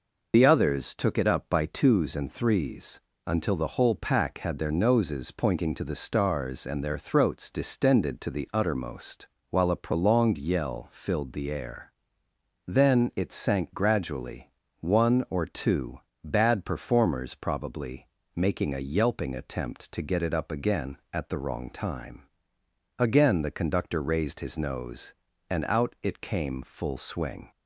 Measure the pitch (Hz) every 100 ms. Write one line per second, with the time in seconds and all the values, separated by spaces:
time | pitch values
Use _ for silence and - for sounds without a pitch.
0 | _ _ _ 117 131 151 82 69 - -
1 | 117 104 101 85 _ 85 78 - 139 104
2 | 76 76 78 - 120 101 69 55 - -
3 | _ _ - 85 - 90 78 - 123 104
4 | - 127 73 - 87 71 76 78 113 123
5 | 82 69 62 - 113 87 82 73 69 73
6 | - 110 98 78 65 65 64 73 71 76
7 | - 151 110 69 - 87 82 - 135 127
8 | 76 60 - 73 - 110 98 67 60 -
9 | - - - _ _ 92 90 85 - 82
10 | 95 117 117 71 76 90 71 58 62 -
11 | - 85 69 73 71 73 60 57 - _
12 | _ _ _ _ _ _ - 104 139 123
13 | 120 - 90 - - 101 80 - 101 107
14 | 85 69 62 60 - _ _ _ 82 107
15 | 117 127 - 92 80 - - 82 62 67
16 | _ _ 78 104 113 113 - 95 - 120
17 | 107 65 64 - - 71 67 71 67 64
18 | _ _ _ 85 92 - 80 67 67 82
19 | 120 - 69 64 - - 64 - - -
20 | 76 90 82 80 - 76 101 95 67 69
21 | _ 82 76 82 67 60 64 - 98 65
22 | 57 60 _ _ _ _ _ _ _ -
23 | 120 131 143 90 76 - 80 90 - 82
24 | 71 80 76 - 67 78 73 65 62 60
25 | - _ _ _ _ 87 - 110 120 _
26 | 101 - - 98 71 65 62 - 80 67
27 | - - 73 50 - _